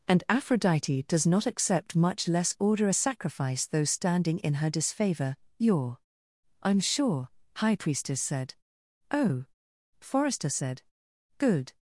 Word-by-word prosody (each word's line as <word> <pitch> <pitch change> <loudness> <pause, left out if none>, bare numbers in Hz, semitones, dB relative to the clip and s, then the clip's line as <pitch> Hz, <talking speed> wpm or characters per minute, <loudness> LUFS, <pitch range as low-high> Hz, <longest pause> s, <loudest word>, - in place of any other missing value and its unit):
And 180 -3 +5
Aphrodite 195 - +2
does 165 +2 +2
not 190 +5 +3
accept 190 -8 0
much 175 +2 +2
less 170 0 +2
order 210 +1 +3
a 195 - +2
sacrifice 155 - -1
those 150 -2 +1
standing 175 -3 +1
in 150 -2 -1
her 155 +2 -1
disfavor." 155 -4 -1 0.2
"You're" 145 - +1 0.6
"I'm 195 0 +3
sure," 185 - +1 0.3
High 220 0 +2
Priestess 140 - -2
said. 135 +1 -3 0.6
"Oh," 210 - 0 0.6
Forrester 270 - -1
said. 135 -1 -3 0.6
"Good." 175 - +1
170 Hz, 125 wpm, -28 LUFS, 140-210 Hz, 0.6 s, And